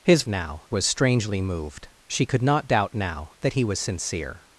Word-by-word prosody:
His 170 -6 +7
now 80 -6 -5
was 100 -3 +2
strangely 120 -7 +3
moved. 80 -6 -6 0.2
She - - +1
could 130 - 0
not 145 +2 +3
doubt 105 -3 +2
now 80 -6 -5
that 140 - +1
he 130 -3 +2
was 100 -5 -1
sincere. - - -4
100 Hz, 185 wpm, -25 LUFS, 85-130 Hz, 0.2 s, His